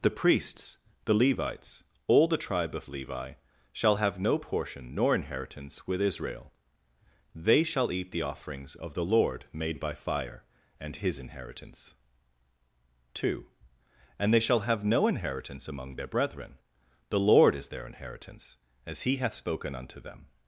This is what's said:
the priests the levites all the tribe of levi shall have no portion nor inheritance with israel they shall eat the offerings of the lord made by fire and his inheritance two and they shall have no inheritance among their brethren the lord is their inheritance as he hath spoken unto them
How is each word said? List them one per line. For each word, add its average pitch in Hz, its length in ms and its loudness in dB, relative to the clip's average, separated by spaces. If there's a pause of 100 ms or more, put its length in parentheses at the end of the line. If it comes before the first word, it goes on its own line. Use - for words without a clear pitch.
the 208 80 6
priests - 640 0 (280)
the 107 80 4
levites 98 720 2 (240)
all 143 200 8
the 165 100 0
tribe 87 380 -2
of 76 120 -6
levi 67 440 -8 (400)
shall 107 260 4
have 101 220 0
no 113 180 2
portion 71 580 -6
nor 123 180 2
inheritance 69 720 -6
with 92 160 0
israel 73 520 -2 (800)
they 110 280 4
shall 131 280 0
eat 92 200 -4
the 82 120 -2
offerings 69 500 -8
of 80 220 -10
the 87 100 0
lord 90 480 2
made 80 260 -4
by 76 140 -4
fire 71 500 -6 (360)
and 76 160 -8
his 87 240 -2
inheritance 62 760 -12 (1200)
two 76 320 -2 (720)
and 104 160 4
they 117 60 8
shall 113 220 2
have 107 220 0
no 113 220 4
inheritance 71 600 -4
among 67 300 -8
their 67 120 -8
brethren 92 480 -4 (520)
the 104 100 2
lord 110 340 8
is 69 140 -6
their 62 180 -8
inheritance 58 720 -14 (300)
as 80 160 -6
he 135 140 2
hath 127 180 -2
spoken 78 420 -4
unto 65 240 -10
them - 300 -16 (180)